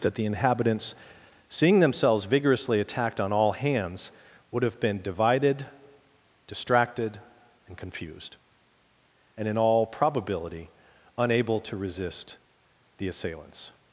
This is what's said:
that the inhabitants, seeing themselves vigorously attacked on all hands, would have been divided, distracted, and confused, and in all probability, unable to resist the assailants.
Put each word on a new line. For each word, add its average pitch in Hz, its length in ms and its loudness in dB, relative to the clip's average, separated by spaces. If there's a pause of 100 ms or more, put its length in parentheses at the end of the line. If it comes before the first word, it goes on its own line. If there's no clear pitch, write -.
that 107 140 0
the 113 100 0
inhabitants, 113 680 0 (560)
seeing 185 300 6
themselves 123 460 4
vigorously 127 540 2
attacked 113 400 -4
on 98 120 0
all 104 220 4
hands, 104 580 -4 (400)
would 123 120 -2
have 117 160 -4
been 104 220 0
divided, 123 640 0 (800)
distracted, 117 720 0 (480)
and 90 100 -16
confused, 82 600 -12 (1000)
and 107 100 -2
in 107 100 0
all 113 280 4
probability, 92 880 -4 (460)
unable 117 420 2
to 104 180 -8
resist 92 600 -8 (600)
the 95 100 -6
assailants. 80 640 -8 (220)